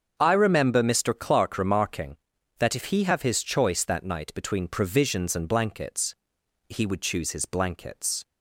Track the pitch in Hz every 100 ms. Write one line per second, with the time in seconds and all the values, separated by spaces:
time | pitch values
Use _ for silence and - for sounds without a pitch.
0 | _ _ 156 196 208 165 131 120 117 117
1 | - - - 139 95 - 95 101 104 -
2 | 71 69 _ _ _ _ 117 123 - 196
3 | 190 180 131 107 - - 113 87 - 85
4 | 92 82 76 - - 101 87 - 95 117
5 | 139 101 87 87 82 113 110 - - -
6 | - - _ _ _ _ _ - 107 92
7 | - 90 76 76 - 90 92 85 - -
8 | - - - _